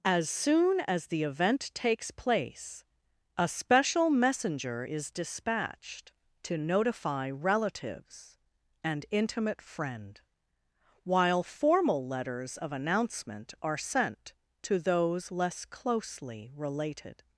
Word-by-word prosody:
As 175 -5 +3
soon 345 +6 +4
as 180 - -2
the 165 -2 -1
event 175 - +1
takes 230 -2 0
place, 245 -3 -2 0.5
a - - +3
special 285 +6 +5
messenger 155 - +1
is 145 +2 -5
dispatched 215 +6 -5 0.3
to 170 - -3
notify 160 - 0
relatives 190 +8 -2 0.4
and 155 -2 -3
intimate 215 0 0
friend, 115 -10 -8 0.8
while 180 -1 +4
formal 295 - +3
letters 130 -1 -5
of 165 -2 -7
announcement 140 - -2
are 155 -1 -2
sent - - -1 0.3
to 195 - +1
those 175 0 +1
less 180 -1 -2
closely 135 - -5
related. 150 0 -6
175 Hz, 105 wpm, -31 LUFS, 145-225 Hz, 0.8 s, special